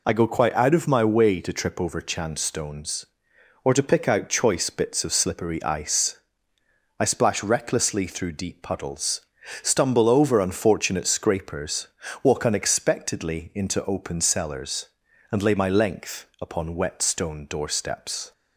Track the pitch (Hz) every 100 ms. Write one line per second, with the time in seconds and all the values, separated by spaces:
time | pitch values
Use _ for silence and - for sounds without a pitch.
0 | - 110 110 - 117 - 131 165 147 127
1 | 110 110 110 90 90 87 87 - 87 82
2 | - - 80 76 - - 76 73 73 -
3 | - _ _ _ _ _ 131 131 135 165
4 | 139 104 - - 120 87 - - - -
5 | 80 - 92 - 87 80 69 76 - -
6 | - - _ _ _ _ _ _ _ _
7 | 110 - 117 - 101 120 - 123 - 107
8 | 92 - 90 76 87 - - 92 71 69
9 | - - _ _ - - - - 135 120
10 | 113 131 147 113 92 92 113 98 - 92
11 | - - 110 98 - 73 73 - - _
12 | - - 139 117 120 104 - - - 160
13 | - 101 82 82 82 101 95 - - 95
14 | - 85 - 98 78 69 69 - - _
15 | _ _ _ 104 104 98 95 98 107 -
16 | - - - _ - - 82 85 92 -
17 | - - 85 76 73 78 76 - - -
18 | - - - _ _